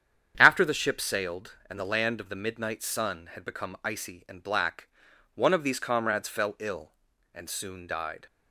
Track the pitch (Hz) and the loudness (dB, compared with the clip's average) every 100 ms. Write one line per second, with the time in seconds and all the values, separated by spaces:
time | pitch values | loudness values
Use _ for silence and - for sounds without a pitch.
0 | _ _ _ - 135 - 160 143 143 - | _ _ _ 8 8 10 0 2 -2 -2
1 | - 101 90 90 110 - - 98 95 110 | -2 -2 -2 -6 -12 -20 -14 -8 -2 2
2 | 113 113 95 98 107 113 110 110 - - | 0 -2 -8 -4 -4 -4 -6 -6 -4 -2
3 | 110 85 85 - 92 - 95 95 110 107 | -2 -4 -10 -12 -12 -8 -8 -6 -6 -6
4 | - 87 - 95 98 101 85 - - _ | -10 -14 -18 -14 -2 0 0 -4 -20 _
5 | - - _ - 135 180 143 127 - 117 | -20 -20 _ 2 4 4 2 -2 0 2
6 | 113 107 - - 104 - 107 87 80 _ | 2 0 -2 -2 -2 -2 -6 -6 -10 _
7 | _ _ _ - 87 - 101 92 87 82 | _ _ _ -16 -10 -8 -8 -10 -8 -6
8 | 82 80 - _ _ | -6 -10 -18 _ _